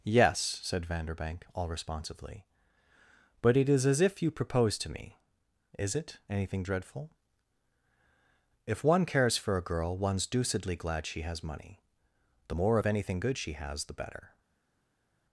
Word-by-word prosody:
"Yes," 115 +3 +5
said 90 -2 -2
Vanderbank 80 0 -6
all 90 -2 -4
responsively, 80 -1 -9 1.0
"but 120 +2 +7
it 135 0 +5
is 135 -2 +5
as 140 +3 +5
if 195 0 +4
you 160 -2 +2
proposed 120 -5 +1
to - - -4
me, - - -13 0.6
is 100 0 -2
it, 150 +1 -5
anything 95 -1 -3
dreadful? 100 - -6 1.6
If - - -3
one 170 +5 +6
cares 130 -6 +4
for 100 -3 -1
a 90 - -2
girl 85 +1 -3
one's 95 -1 0
deucedly 125 -6 0
glad 80 -2 -5
she 80 - -6
has 85 0 -7
money. 75 -3 -12 0.7
The 80 - -6
more 105 +7 +3
of 105 - +2
anything 100 -3 0
good 130 +6 -1
she 80 - -4
has 75 0 -6
the - - -14
better. - - -12
95 Hz, 155 wpm, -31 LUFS, 85-125 Hz, 1.6 s, but